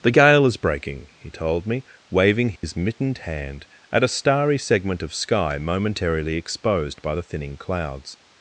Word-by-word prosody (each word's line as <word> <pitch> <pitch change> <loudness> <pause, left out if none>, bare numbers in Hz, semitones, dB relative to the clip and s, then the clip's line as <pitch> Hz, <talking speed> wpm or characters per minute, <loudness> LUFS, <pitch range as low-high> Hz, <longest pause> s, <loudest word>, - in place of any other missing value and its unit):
"The 120 - +5
gale 145 +2 +9
is 125 -5 +3
breaking," 70 -1 -4
he - - -16
told 80 +3 -3
me, 120 +4 -2 0.3
waving 105 +6 +4
his 85 -3 -10
mittened 115 +8 -2
hand 70 -4 -9 0.2
at - - +3
a 125 - +3
starry 145 0 +3
segment 95 -8 0
of - - -8
sky 75 -2 0
momentarily 85 -1 -2
exposed 75 -3 -2
by 75 +2 -4
the 85 - -4
thinning 70 -4 -9
clouds. 75 -8 -7
90 Hz, 165 wpm, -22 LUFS, 80-120 Hz, 0.3 s, gale